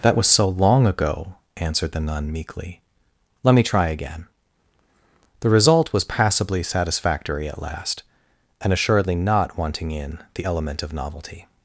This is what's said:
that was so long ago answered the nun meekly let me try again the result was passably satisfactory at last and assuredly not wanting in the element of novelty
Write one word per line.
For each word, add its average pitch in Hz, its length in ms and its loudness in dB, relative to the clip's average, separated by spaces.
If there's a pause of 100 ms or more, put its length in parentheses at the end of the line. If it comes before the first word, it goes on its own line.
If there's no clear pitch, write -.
that 113 140 4
was 113 120 2
so 104 200 4
long 98 400 4
ago 82 500 -2 (200)
answered 80 340 -4
the 80 80 -4
nun 76 320 -4
meekly 80 500 -10 (600)
let 127 120 6
me 123 80 6
try 90 260 0
again 80 380 -8 (1120)
the 117 80 0
result 147 440 6
was 98 120 0
passably 98 580 0
satisfactory 78 840 -2
at - 120 -10
last 76 420 -8 (580)
and 98 120 2
assuredly 92 420 2
not 98 420 0
wanting 80 340 -4
in 73 280 -8 (160)
the - 120 -6
element 78 380 -4
of 76 100 -8
novelty 76 560 -10 (160)